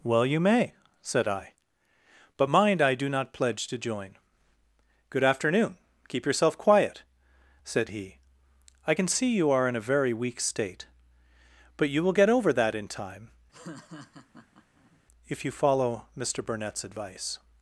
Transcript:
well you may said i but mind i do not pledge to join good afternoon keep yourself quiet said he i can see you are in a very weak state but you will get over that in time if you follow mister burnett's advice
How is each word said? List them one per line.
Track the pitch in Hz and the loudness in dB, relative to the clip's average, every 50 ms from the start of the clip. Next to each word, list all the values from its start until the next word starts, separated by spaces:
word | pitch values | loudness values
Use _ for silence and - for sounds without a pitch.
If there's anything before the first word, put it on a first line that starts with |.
| - | 0
well | 117 117 113 123 | 2 2 4 4
you | 135 147 160 | 2 0 2
may | 175 196 226 247 208 - _ _ _ _ _ _ _ | 2 2 2 2 0 -2 _ _ _ _ _ _ _
said | - - 131 110 | -2 0 0 0
i | 107 98 95 95 - _ _ _ _ _ _ _ _ _ _ _ _ _ - _ _ _ | 0 -4 -6 -8 -16 _ _ _ _ _ _ _ _ _ _ _ _ _ -20 _ _ _
but | - 139 | -2 0
mind | 139 151 180 208 208 196 165 | 4 4 4 4 4 4 4
i | 147 135 131 | 2 2 2
do | 123 139 139 | 0 -4 -4
not | 139 135 131 - | -2 -4 -6 -6
pledge | - - 131 120 113 104 - | -4 -2 -2 -2 -2 -4 -8
to | - 131 | -8 -8
join | 117 113 117 110 104 98 95 - _ _ _ _ _ _ _ _ _ _ _ _ _ _ _ _ _ _ _ | -6 -6 -6 -6 -6 -10 -14 -18 _ _ _ _ _ _ _ _ _ _ _ _ _ _ _ _ _ _ _
good | - 135 131 | 0 2 4
afternoon | 135 135 - - 151 165 220 220 139 92 _ _ _ _ _ _ | 4 4 2 0 0 2 2 0 0 -4 _ _ _ _ _ _
keep | _ - 127 - | _ -6 -4 -2
yourself | 143 135 - 165 160 - | 0 0 2 2 2 2
quiet | - - 214 208 202 143 95 - - - _ _ _ _ _ _ _ _ _ _ _ _ | 2 4 6 6 6 4 0 -4 -14 -20 _ _ _ _ _ _ _ _ _ _ _ _
said | - - 123 113 - | -4 -2 -2 -2 -2
he | 107 110 95 95 - _ _ _ _ _ _ _ _ _ _ - _ _ _ | -6 -12 -12 -12 -18 _ _ _ _ _ _ _ _ _ _ -20 _ _ _
i | - | -2
can | 160 - 190 | 0 0 0
see | 170 - - 254 254 233 | -2 -2 -2 -2 0 0
you | 202 160 147 | 2 2 2
are | 135 131 127 127 | 2 2 2 0
in | 123 | -2
a | 117 104 117 | -4 -2 -2
very | 139 143 135 127 | 0 0 0 0
weak | 117 110 123 123 120 - | -2 -2 -6 -8 -6 -6
state | - - - - 110 92 92 - - _ _ _ _ _ _ _ _ _ _ _ _ _ _ _ - _ _ | -8 -6 -4 -4 -6 -6 -8 -16 -20 _ _ _ _ _ _ _ _ _ _ _ _ _ _ _ -20 _ _
but | - 156 143 | -2 -2 0
you | 139 151 | 2 2
will | 170 190 | 0 2
get | 180 196 202 208 | 6 6 6 6
over | 233 254 214 175 127 | 6 4 4 2 2
that | 123 113 110 107 | 4 2 0 0
in | 107 104 101 | -4 -10 -10
time | - - 104 95 95 98 117 - _ _ _ _ _ - - 165 151 131 - _ 165 151 143 _ _ 143 - _ _ - - _ _ - _ _ _ _ _ _ _ _ _ _ _ _ _ - | -10 -10 -10 -12 -12 -16 -20 -20 _ _ _ _ _ -18 -16 -16 -16 -16 -18 _ -20 -20 -20 _ _ -20 -20 _ _ -20 -20 _ _ -20 _ _ _ _ _ _ _ _ _ _ _ _ _ -12
if | 147 - - | -12 -8 -8
you | 139 | -8
follow | - - - 143 135 135 131 120 117 113 - _ _ | -4 0 0 2 2 2 0 -2 -4 -8 -12 _ _
mister | 135 123 - - - | -8 -8 -6 -6 -6
burnett's | 110 - 117 110 107 104 - - - | -6 -6 -6 -6 -6 -8 -8 -10 -12
advice | 98 95 107 104 95 92 90 - - - - _ _ _ _ | -12 -12 -12 -12 -12 -12 -12 -12 -12 -12 -12 _ _ _ _